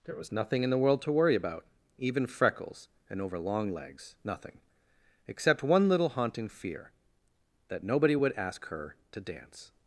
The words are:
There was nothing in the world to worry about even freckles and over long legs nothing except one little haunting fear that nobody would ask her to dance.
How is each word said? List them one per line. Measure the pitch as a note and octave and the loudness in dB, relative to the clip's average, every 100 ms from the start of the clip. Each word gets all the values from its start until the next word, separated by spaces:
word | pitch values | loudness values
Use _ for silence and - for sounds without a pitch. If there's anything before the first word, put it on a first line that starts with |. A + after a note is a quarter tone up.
There | - | -12
was | - - | -12 -6
nothing | G#2 G#2+ B2+ | -4 0 0
in | B2+ | 2
the | C3 | 4
world | C3+ C#3 | 4 4
to | - | 2
worry | D3+ E3 | 2 4
about | A2 F2 E2 _ _ _ - | 4 0 -6 _ _ _ -4
even | B2+ B2+ B2 | -2 0 -2
freckles | - A#2+ - - - - _ _ | 4 2 2 -12 -12 -20 _ _
and | F#2+ | -6
over | G2 F2+ | -4 -4
long | F2 G#2 G#2+ | -2 -2 -2
legs | E2 C2+ C2+ - - | -4 -8 -16 -20 -10
nothing | G#2 E2 - - _ _ _ _ _ _ - | -8 -8 -10 -18 _ _ _ _ _ _ -14
except | G#2 D#3+ D3 | 0 2 2
one | C#3 F#3 G3+ | 4 4 6
little | F3+ E3 | 4 2
haunting | B2+ A#2+ A#2 A2 | 0 -2 -4 -10
fear | - G2 D#2 - _ _ _ _ _ _ _ _ | -8 -10 -10 -14 _ _ _ _ _ _ _ _
that | F2+ | -8
nobody | F#2+ C#3 D3+ D3 | -2 4 4 4
would | C3+ | 2
ask | A2 F#2 - - | 0 -6 -6 -10
her | D#2+ D2+ - _ | -10 -10 -14 _
to | A2 | -12
dance. | F#2 D2 - - - _ | -10 -12 -14 -20 -20 _